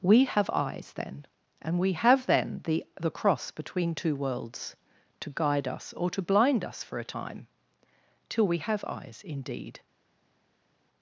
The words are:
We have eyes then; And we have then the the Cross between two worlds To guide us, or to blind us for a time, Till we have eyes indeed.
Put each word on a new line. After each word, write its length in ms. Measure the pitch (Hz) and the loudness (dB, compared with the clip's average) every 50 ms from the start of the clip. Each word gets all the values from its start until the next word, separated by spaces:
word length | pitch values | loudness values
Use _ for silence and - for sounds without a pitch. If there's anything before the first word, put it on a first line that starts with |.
We 240 | - 175 214 240 269 | 8 8 8 8 8
have 240 | - - 208 196 - | 6 2 2 2 2
eyes 420 | - 151 143 135 - - - - - | 0 0 -2 -2 -4 -8 -12 -10 -8
then; 320 | - - - - 143 147 _ _ _ _ _ _ _ | -8 -6 -6 -8 -12 -14 _ _ _ _ _ _ _
And 160 | - 165 170 | -4 -2 0
we 160 | 175 185 190 180 | 2 2 0 0
have 320 | - - 233 269 262 254 | 4 6 6 6 6 6
then 360 | - 156 131 - - 135 151 147 | 2 2 2 2 -2 -6 -6 -2
the 200 | 165 156 165 - _ _ - | 0 -2 -2 -2 _ _ -4
the 120 | 156 165 | -4 -4
Cross 400 | - - - 208 151 - - - | -4 2 2 2 2 2 -2 -10
between 420 | _ - 147 - - 180 175 170 165 | _ -10 -12 -6 -4 -2 -2 -2 -2
two 220 | - - 165 147 | -2 -2 -2 -2
worlds 600 | 139 139 135 123 123 127 117 - - - - - _ _ _ _ _ _ _ _ _ | 0 -2 -2 -2 -4 -6 -8 -10 -12 -14 -14 -14 _ _ _ _ _ _ _ _ _
To 120 | - 151 | -12 -8
guide 360 | 139 - 165 147 143 143 135 | -4 0 0 2 2 2 0
us, 260 | 131 131 - - - - | -2 -6 -6 -10 -12 -6
or 160 | - 175 180 | -2 -2 -2
to 140 | - - 175 | -2 -2 -2
blind 420 | - 196 202 240 277 285 214 - | 2 4 4 6 4 4 0 0
us 220 | - - - - | -4 -8 -12 -12
for 140 | - 127 120 | -8 -8 -8
a 120 | 117 - | -8 -6
time, 380 | - 120 110 98 107 107 117 _ _ _ _ _ _ _ _ _ _ _ _ _ _ _ _ _ | -8 -8 -8 -8 -10 -12 -14 _ _ _ _ _ _ _ _ _ _ _ _ _ _ _ _ _
Till 180 | - - 214 | 2 2 2
we 120 | 175 170 165 | 2 2 0
have 260 | - - 214 202 - | 0 -2 -2 -2 -2
eyes 360 | - - 110 - 113 117 - - | -6 -8 -8 -10 -12 -16 -14 -10
indeed. 560 | - 147 139 127 - 120 117 113 117 - - _ _ _ _ _ _ _ _ _ _ _ _ _ _ _ _ _ _ _ _ _ _ _ _ | -8 -6 -6 -6 -6 -6 -6 -8 -10 -12 -16 _ _ _ _ _ _ _ _ _ _ _ _ _ _ _ _ _ _ _ _ _ _ _ _